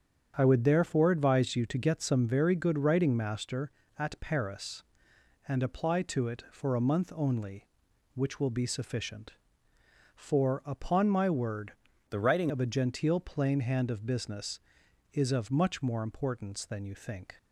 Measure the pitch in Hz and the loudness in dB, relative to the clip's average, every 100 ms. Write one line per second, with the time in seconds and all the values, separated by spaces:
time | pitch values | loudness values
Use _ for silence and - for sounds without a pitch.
0 | _ _ _ - 131 127 127 156 170 160 | _ _ _ 2 6 6 6 4 4 4
1 | 165 170 139 131 123 123 117 131 151 160 | 4 4 4 4 2 0 -2 0 0 -2
2 | - 131 117 131 165 180 170 151 143 175 | 0 2 2 2 2 2 0 2 2 4
3 | 165 117 107 107 - 131 147 _ _ - | 4 2 -2 -6 -6 -6 -6 _ _ -8
4 | 151 - - 156 101 98 - - _ _ | -8 -8 -4 -2 -2 -8 -12 -14 _ _
5 | _ _ _ _ - 131 127 - 160 170 | _ _ _ _ -4 -2 -2 -2 0 0
6 | 180 139 120 120 - - 139 123 123 160 | -2 -2 -2 -6 -14 -6 -2 2 2 2
7 | 175 160 143 120 104 98 _ _ _ _ | 0 -2 -2 0 -4 -12 _ _ _ _
8 | _ 123 135 - 139 120 120 - 117 117 | _ -4 -4 -2 -2 0 -2 -4 -6 -6
9 | - 107 107 - _ _ _ _ _ _ | -6 -12 -18 -20 _ _ _ _ _ _
10 | _ _ - 143 135 135 143 135 - 180 | _ _ 0 2 2 -2 -6 -10 0 2
11 | 208 190 190 143 120 107 101 - _ _ | 2 2 2 0 -2 -4 -10 -16 _ _
12 | _ 104 113 175 165 127 123 131 127 - | _ 0 4 4 2 0 0 0 0 0
13 | 151 175 - - 135 139 120 131 123 110 | 0 0 -2 -2 0 2 0 0 -2 -2
14 | 110 123 - 104 - - _ _ _ _ | -2 -4 -4 -8 -10 -12 _ _ _ _
15 | _ 147 131 131 104 139 185 - 127 113 | _ -2 0 0 0 0 0 0 -4 -2
16 | 110 - 135 120 101 98 - 104 101 98 | -6 -4 -6 -4 -8 -10 -10 -8 -8 -10
17 | - 98 92 - _ | -12 -12 -14 -20 _